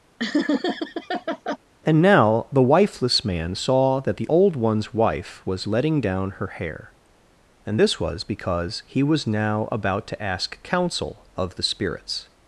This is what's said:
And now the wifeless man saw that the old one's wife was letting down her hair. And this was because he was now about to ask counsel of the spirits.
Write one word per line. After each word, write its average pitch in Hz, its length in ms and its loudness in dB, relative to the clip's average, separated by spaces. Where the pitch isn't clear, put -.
And 156 140 6
now 123 500 6
the 135 120 4
wifeless 143 640 2
man 87 300 -2
saw 135 460 2
that 123 160 -2
the - 120 -6
old 175 280 4
one's 110 380 0
wife 101 520 0
was 95 220 -4
letting 139 320 0
down 95 320 -2
her 95 160 -8
hair. - 460 -10
And 104 160 0
this - 220 2
was 82 240 -4
because 87 600 -4
he - 160 -2
was 143 260 0
now 107 440 0
about 98 360 -2
to - 140 -10
ask 92 420 -6
counsel - 640 -4
of 92 180 -4
the 110 80 -4
spirits. - 680 -4